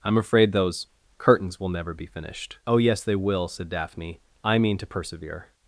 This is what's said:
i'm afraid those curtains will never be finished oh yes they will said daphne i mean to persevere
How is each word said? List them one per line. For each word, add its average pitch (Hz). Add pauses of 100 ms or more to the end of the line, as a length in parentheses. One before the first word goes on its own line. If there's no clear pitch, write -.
i'm 107
afraid 110
those 92 (300)
curtains 95
will 95
never 85
be 82
finished -
oh 120
yes 117
they 104
will 95
said 85
daphne 82 (240)
i 107
mean 107
to -
persevere 82 (200)